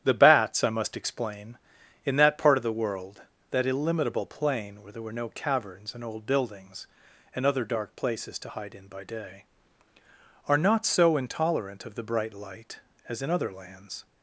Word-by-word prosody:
The - - +4
bats, - - +8
I - - +4
must - - -3
explain, 110 0 -6 0.5
in 140 -2 -1
that 150 +1 +6
part 145 -3 +6
of 130 - -4
the 115 - -1
world, 100 -3 -5 0.3
that 130 0 +1
illimitable 150 +4 -1
plain 110 -9 -4
where 100 0 -17
there 115 - -10
were 110 -1 -8
no 120 0 -6
caverns 105 - -4
and 120 -1 -11
old 110 -2 -9
buildings 105 -8 -3 0.5
and 130 - -2
other 135 -2 +2
dark 110 -4 -4
places 120 -4 -4
to - - -11
hide - - -10
in 95 0 -18
by 95 0 -12
day, 100 -2 -11 1.0
are 145 - +5
not 215 +7 +3
so 165 -3 +5
intolerant 125 - -2
of 105 - -12
the 115 - -6
bright 110 -1 -3
light 100 +2 -13 0.3
as 120 0 -6
in 135 - -4
other 175 - 0
lands. 95 +1 -13
115 Hz, 180 wpm, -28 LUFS, 100-135 Hz, 1.0 s, bats